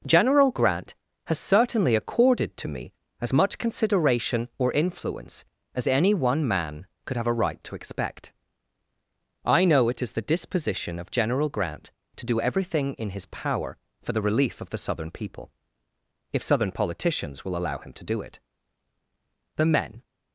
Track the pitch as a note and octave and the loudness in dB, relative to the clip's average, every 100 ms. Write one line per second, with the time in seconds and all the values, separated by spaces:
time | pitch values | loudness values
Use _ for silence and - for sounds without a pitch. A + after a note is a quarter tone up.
0 | - E3 A#3 C#4+ C#4 - A2+ F2 - - | 4 4 6 4 4 4 2 2 -6 -20
1 | _ _ - D#3+ - G3 A#3+ A#3 D#3 A2 | _ _ -2 0 4 4 4 2 2 2
2 | - - B3+ A#3+ G2+ - E2 C#2 B1 _ | 0 4 4 4 0 -4 -8 -8 -10 _
3 | _ _ A#2+ C#3 G3 - A#3 - A3 G3 | _ _ 0 2 2 0 -2 0 2 2
4 | D3+ B2 - A#2 A#2+ _ B2+ C#3+ F3 - | 2 0 0 -2 -4 _ 0 2 -2 -2
5 | G2+ A1+ - - - _ _ B2+ C3 C3 | -6 -6 -8 -12 -12 _ _ -4 0 2
6 | F#3 G3+ B2+ D3 C#3 F#2+ D#2 D2+ F#2 _ | 2 2 2 2 0 0 -2 -8 -14 _
7 | - A#2+ A#2 A#2 F2+ E2 - G2 - - | -8 -2 0 2 0 -2 -10 -8 -6 -4
8 | G#2+ - - _ _ _ _ _ _ _ | -6 -8 -20 _ _ _ _ _ _ _
9 | _ _ _ _ - D3 F#3 C#3+ A#2 B2+ | _ _ _ _ 0 4 6 4 4 0
10 | B2 - - E3+ - F3+ A2+ F#2 - F2 | -4 -4 0 0 0 -2 -2 -4 -4 -6
11 | E2+ - A2 B2+ D3 - E2+ D2+ - _ | -4 -2 0 0 -2 -2 -4 -4 -16 _
12 | _ - A#2+ A2 A2+ F#3+ F#3 D#3 C#3 - | _ -10 -2 0 0 -2 -2 -2 -2 -4
13 | G#2+ F#2+ - - D3 A#2 C#2+ D#2 _ _ | -6 -4 -8 -6 -4 -4 -4 -10 _ _
14 | - G#2+ G2+ A2 C3+ - G#2 G#2 - D#2+ | -4 0 2 2 0 -2 -8 -6 -4 -4
15 | D#2+ - G#2 - A#1 _ _ _ _ _ | -6 -6 -10 -10 -16 _ _ _ _ _
16 | _ _ _ C3 - C#3 G2+ - G2 E2 | _ _ _ -4 2 2 2 0 -2 0
17 | F3 - D#2+ C#2 F#2+ F2 E2+ C#2+ C#2+ - | -2 -2 -6 -8 -4 -2 -2 -4 -10 -14
18 | F2 A2 B1+ - _ _ _ _ _ _ | -4 -4 -4 -16 _ _ _ _ _ _
19 | _ _ _ _ _ - D#3+ C#3+ D2+ A#2+ | _ _ _ _ _ 0 2 2 0 -14
20 | _ _ _ | _ _ _